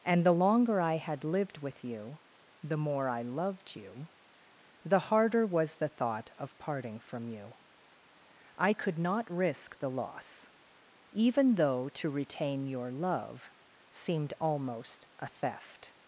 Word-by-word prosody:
And 175 -1 +4
the 180 - +10
longer 205 +4 +6
I 160 -1 +2
had 155 -3 -5
lived 185 +2 -1
with 140 -3 -9
you, 115 +3 -9 0.4
the 160 -1 -2
more 145 -3 0
I 120 -2 -2
loved 180 +11 -4
you, 120 +9 -13 0.8
the 195 - +6
harder 225 +3 +4
was 160 -5 +1
the 155 -1 0
thought 115 -7 -3
of 140 - -10
parting 125 -7 -6
from 120 -1 -9
you. 105 -3 -11 1.0
I 185 +3 +5
could 195 -5 -2
not 190 +6 0
risk 175 -5 -1
the 135 -2 -3
loss, 125 -2 -7 0.6
even 245 +3 +5
though 135 -6 +2
to 165 - -2
retain 140 -1 -2
your 125 -2 -5
love 150 - -4 0.4
seemed 155 -5 -2
almost 135 -7 -3
a - - -7
theft. - - -7
155 Hz, 140 wpm, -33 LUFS, 130-185 Hz, 1.0 s, the